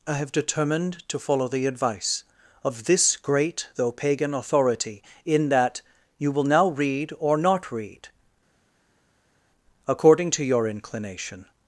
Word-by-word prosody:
I 150 - -2
have 145 -1 -5
determined 155 +3 -2
to 145 - -4
follow 135 -3 0
the 130 +1 -2
advice 125 -7 -2 0.4
of 120 -5 -5
this 185 +1 +6
great 140 +4 -1
though 120 -1 -1
pagan 145 +3 -2
authority 125 -6 0 0.2
in 155 -2 +2
that 125 -3 +2 0.4
you 145 -1 -1
will 145 +1 0
now 155 +6 +5
read 145 -2 -2
or 150 0 +2
not 185 +3 +1
read, 110 -4 -10 1.8
according 160 +5 +5
to 150 - +1
your 125 -4 +1
inclination. 105 -2 -9
140 Hz, 135 wpm, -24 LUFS, 125-155 Hz, 1.8 s, this